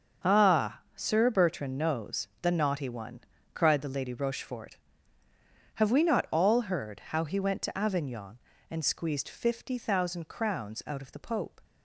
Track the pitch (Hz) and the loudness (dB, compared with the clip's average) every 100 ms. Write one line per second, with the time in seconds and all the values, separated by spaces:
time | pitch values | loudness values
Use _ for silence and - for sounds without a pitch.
0 | _ _ 180 208 202 156 107 - _ - | _ _ 2 6 6 4 0 -8 _ -10
1 | - 214 240 214 170 - 135 131 160 127 | 0 2 4 4 4 2 -6 -2 0 -2
2 | 104 - - _ 175 175 147 139 131 117 | -4 -8 -10 _ 0 2 2 0 -4 -6
3 | 110 - _ _ _ - 160 147 139 135 | -8 -12 _ _ _ 2 4 4 0 -4
4 | 131 120 139 135 - 117 101 - _ _ | -4 -2 -4 -4 -8 -10 -10 -18 _ _
5 | _ _ _ _ _ _ _ - 214 254 | _ _ _ _ _ _ _ 0 2 4
6 | 339 226 - 160 190 240 208 170 107 104 | 4 2 2 2 4 4 2 -2 -4 -10
7 | - 160 156 196 196 196 - - 208 185 | -4 -2 0 0 0 -2 -4 -2 0 0
8 | 143 117 98 120 _ _ _ 165 139 - | -2 -6 -10 -16 _ _ _ -4 -4 -2
9 | 165 143 - - 233 233 - 247 - 190 | -2 -2 -4 -2 -2 -2 -6 -6 0 0
10 | 180 175 160 - 220 160 104 110 - 139 | 0 -4 -10 -4 -2 -2 -6 -8 -6 -8
11 | 139 - - 226 160 - - _ | -8 -14 -4 -4 -4 -10 -20 _